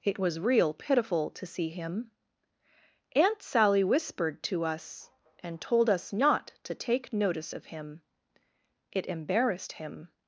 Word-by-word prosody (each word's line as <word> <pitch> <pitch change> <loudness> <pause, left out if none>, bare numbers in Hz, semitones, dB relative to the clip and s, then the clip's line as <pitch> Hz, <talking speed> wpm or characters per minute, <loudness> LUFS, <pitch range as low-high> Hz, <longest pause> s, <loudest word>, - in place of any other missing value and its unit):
It 200 -1 0
was 180 -4 -1
real 220 -6 +4
pitiful 220 - +1
to - - -10
see 170 -2 -4
him. 175 +8 -6 1.0
Aunt 390 +9 +4
Sally 205 -4 +4
whispered 185 - 0
to 175 -4 -1
us 160 0 -6 0.3
and 170 -2 -8
told 235 +3 +3
us 195 -1 0
not 280 +9 +3
to - - -5
take 255 +2 -2
notice 190 -7 -1
of - - -10
him, 155 0 -11 0.9
it 190 - -3
embarrassed 185 +4 -1
him. 155 +2 -11
185 Hz, 140 wpm, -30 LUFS, 165-235 Hz, 1.0 s, real